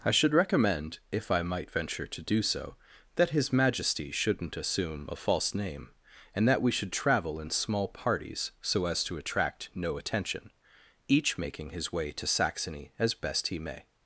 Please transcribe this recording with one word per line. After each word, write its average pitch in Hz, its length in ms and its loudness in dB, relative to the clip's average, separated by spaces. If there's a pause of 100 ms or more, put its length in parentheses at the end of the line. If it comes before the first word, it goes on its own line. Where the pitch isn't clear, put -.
I 110 80 2
should 151 220 4
recommend, 107 640 2 (120)
if - 180 -2
I 87 140 4
might 87 260 -2
venture 80 380 -4
to - 140 -10
do 107 200 2
so, 71 340 -2 (400)
that 170 160 4
his 147 220 2
Majesty 120 580 2
shouldn't 90 460 -2
assume 78 520 -2
a 73 60 -4
false - 380 2
name, 87 380 -6 (420)
and 107 140 4
that 127 140 4
we 123 100 4
should 101 200 -4
travel 85 480 0
in 76 100 -8
small 101 380 0
parties - 640 -2 (100)
so 92 240 0
as 85 200 0
to 87 120 -4
attract - 580 -2
no 85 220 -2
attention, - 540 -4 (560)
each 147 300 2
making 76 320 -6
his 85 220 -6
way 80 220 -2
to - 120 -8
Saxony 78 720 -2
as - 160 2
best - 360 -2
he 90 100 -4
may." 78 260 -8 (200)